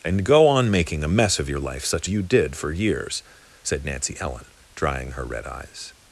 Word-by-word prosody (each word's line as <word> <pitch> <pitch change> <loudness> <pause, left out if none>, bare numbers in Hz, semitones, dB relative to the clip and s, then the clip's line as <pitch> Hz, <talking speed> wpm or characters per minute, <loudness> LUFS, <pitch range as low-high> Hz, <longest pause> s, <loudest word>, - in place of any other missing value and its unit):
"And 95 +4 -1
go 150 +8 +8
on 130 -6 +4
making 85 -5 0
a - - -2
mess 100 +2 +4
of 75 - -4
your 70 0 -4
life 65 -1 -7
such - - -1
you 100 +2 -1
did 90 - +2
for 75 - -5
years," 100 +6 -2 0.4
said 70 - -3
Nancy 70 -3 -3
Ellen, - - -8 0.3
drying 65 -2 -3
her 70 +1 -8
red - - -9
eyes. - - -12
85 Hz, 205 wpm, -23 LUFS, 70-105 Hz, 0.4 s, go